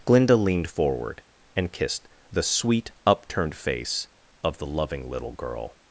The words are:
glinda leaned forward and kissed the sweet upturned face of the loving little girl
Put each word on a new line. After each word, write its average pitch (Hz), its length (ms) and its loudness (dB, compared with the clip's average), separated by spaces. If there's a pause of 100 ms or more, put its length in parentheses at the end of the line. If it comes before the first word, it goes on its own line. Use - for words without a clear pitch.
glinda 123 300 8
leaned 92 340 2
forward 64 540 -2 (340)
and 90 160 -2
kissed - 360 -6 (240)
the - 120 -2
sweet - 480 -2 (140)
upturned 90 500 0
face - 520 -6 (360)
of 80 160 -2
the 76 80 -6
loving 71 420 -4
little 62 240 -8
girl 58 440 -10 (140)